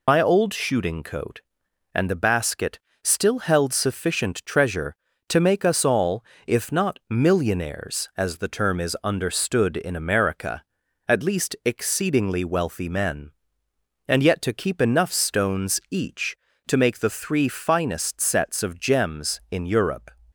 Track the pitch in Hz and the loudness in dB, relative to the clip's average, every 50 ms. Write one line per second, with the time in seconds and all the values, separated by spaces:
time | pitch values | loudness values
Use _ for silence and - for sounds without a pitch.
0 | _ - 139 160 - 104 175 196 226 202 - - - - 135 120 92 85 80 80 | _ 4 2 4 4 4 4 4 2 0 -4 -6 -4 -2 -2 0 0 0 -4 -4
1 | 76 - - 76 - - - - _ _ _ _ _ _ _ _ _ _ _ - | -8 -8 -8 -8 -8 -8 -12 -18 _ _ _ _ _ _ _ _ _ _ _ -2
2 | 95 92 95 85 107 110 117 117 110 - - - 95 87 - - _ _ _ _ | -2 -2 -2 0 2 2 2 2 0 -4 -4 -2 -4 -6 -6 -8 _ _ _ _
3 | _ - - - - 208 247 247 - - 160 147 139 131 - - - 135 - - | _ -2 0 2 2 2 2 0 2 4 4 4 4 2 0 0 0 -2 -2 0
4 | - 170 165 - - 98 87 - _ - - 147 139 123 95 90 73 71 - _ | -4 -2 -2 0 -2 -2 -4 -6 _ 0 2 2 2 4 0 -4 -6 -6 -10 _
5 | _ _ _ _ _ _ - 170 175 185 196 202 - 175 165 - - 143 127 110 | _ _ _ _ _ _ 2 4 4 4 4 4 2 0 2 2 2 2 4 4
6 | 92 87 90 117 _ - - - _ - 117 117 - - 143 165 202 196 - - | 2 2 0 -2 _ -16 -20 -16 _ 2 2 2 2 0 -2 0 0 -2 -4 -8
7 | _ _ 110 113 135 165 190 185 143 110 98 87 82 73 73 73 - - - - | _ _ 0 4 6 6 6 4 4 2 0 0 -2 -4 -8 -10 -10 -8 -8 -8
8 | - - _ - 95 92 80 - 101 95 - - 107 98 92 87 85 85 82 - | -8 -6 _ -2 -2 -2 -2 -4 -6 -6 -2 0 0 0 0 0 -2 -4 -4 -4
9 | - 104 101 95 90 90 - - - - - 123 104 90 76 - - 92 90 82 | -4 -4 -2 -2 -2 -2 -2 -2 -2 0 2 2 2 2 0 -4 -6 -6 -6 -6
10 | 80 85 98 113 107 82 82 _ - 69 57 - _ _ _ _ _ _ _ _ | -2 0 2 2 2 2 0 _ -8 -8 -8 -8 _ _ _ _ _ _ _ _
11 | _ - 120 - - 180 208 180 - - - - _ 120 120 - - - - - | _ 0 0 0 0 -2 -2 -2 -4 -4 -6 -2 _ -2 -2 -2 -6 -4 -2 -2
12 | 202 190 151 123 104 98 92 90 90 85 87 90 87 85 - - 90 85 87 98 | 0 2 2 2 2 2 0 -2 -2 0 0 0 -2 -2 -4 -6 -6 -4 -2 -2
13 | 101 90 73 73 73 73 _ _ _ _ _ _ _ _ _ _ _ _ _ _ | -2 -2 -4 -6 -12 -16 _ _ _ _ _ _ _ _ _ _ _ _ _ _
14 | _ - 143 135 135 160 - - - 131 110 - - 117 92 - 127 117 120 160 | _ 0 0 4 4 4 2 2 -2 -6 -6 -4 -4 -6 0 0 0 2 2 2
15 | 180 - - - - - - 104 101 98 95 95 95 95 - - _ _ - 190 | 0 0 -2 -2 -2 0 0 0 0 0 0 -2 -2 -2 -4 -4 _ _ -6 -6
16 | 113 - _ - - - - _ _ _ _ _ _ - - 131 127 123 - - | -6 -6 _ -8 -8 -8 -8 _ _ _ _ _ _ -2 2 4 4 2 2 0
17 | - 107 - - - - 156 151 143 127 - - - - 160 170 165 123 85 80 | -2 -2 -2 -4 -6 -2 0 0 0 0 -2 -4 -2 0 0 0 0 -2 -4 -4
18 | - - - - - - - 101 82 _ - - 110 92 85 90 - 120 135 131 | -6 -6 -4 -4 -4 0 0 0 0 _ -4 -6 -6 -6 -6 -6 0 2 2 2
19 | 110 85 78 76 76 - - - _ _ 104 92 87 87 104 113 101 80 65 58 | 2 -2 -4 -6 -6 -6 -6 -6 _ _ -6 -4 -2 0 2 2 2 2 -2 -6
20 | - - - _ - - | -12 -20 -20 _ -20 -20